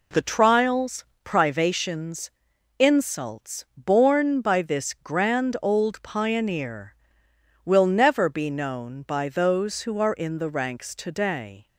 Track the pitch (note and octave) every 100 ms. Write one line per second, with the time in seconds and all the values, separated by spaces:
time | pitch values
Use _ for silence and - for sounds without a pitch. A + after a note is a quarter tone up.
0 | _ - - - A3 A#3 B3+ B3+ B3+ -
1 | _ _ - - D#3 C#3+ E3+ F3+ - D#3+
2 | E3 E3 - _ _ _ _ _ C4+ C#4+
3 | - - B2 A2 - - - - C3 G3+
4 | C4 C#4+ D4 C#4 A3 F#3 D#3+ C#3+ - -
5 | - E3 G#3 B3 B3+ A#3+ G3+ G#3 G#3+ -
6 | - G#3+ A3 A3+ A3 E3 B2+ A2 G2+ _
7 | _ _ _ _ _ _ - F#3+ F#3 G3
8 | C#4 C4+ E3+ D3+ D3+ C#3+ C#3 B2+ A#2+ C3+
9 | C#3 C#3+ C#3+ D#3 F3+ F#3 G#3 - A#3 G#3
10 | G#3+ - D#3+ D#3+ D#3+ D3 B2+ B2 - -
11 | F3+ D#3+ G3+ D3+ G#2+ G2 _